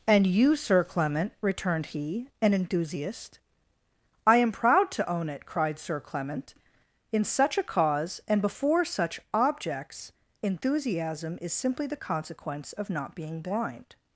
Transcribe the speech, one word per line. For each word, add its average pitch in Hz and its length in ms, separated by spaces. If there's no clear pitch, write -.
"And 202 180
you, 226 300
Sir 185 280
Clement," 156 580
returned 180 460
he, 160 420
"an 208 120
enthusiast." 170 880
"I 226 120
am 240 140
proud 294 400
to - 180
own 170 200
it," 143 160
cried 156 320
Sir 151 220
Clement; 143 560
"in 214 120
such 269 340
a 392 60
cause, 156 640
and 208 140
before 294 420
such 170 360
objects, 208 760
enthusiasm 180 1000
is - 120
simply 262 320
the 285 100
consequence 156 800
of 202 160
not 147 260
being 160 260
blind." 175 540